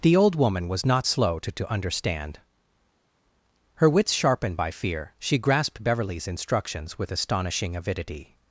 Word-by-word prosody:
The 165 0 +7
old 195 -1 +6
woman 95 - +1
was 95 0 -2
not 130 0 +3
slow 100 -10 +2
to - - -7
to - - -7
understand. 85 -6 -3 1.4
Her 160 - +6
wits 200 +8 +4
sharpened 125 -9 +2
by 80 -2 -2
fear, 80 -6 -6
she 145 - +1
grasped 135 -3 +1
Beverly's 115 -8 -2
instructions 85 -3 -4
with - - -6
astonishing 90 0 -2
avidity. 85 -8 -7
95 Hz, 150 wpm, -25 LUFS, 85-130 Hz, 1.4 s, The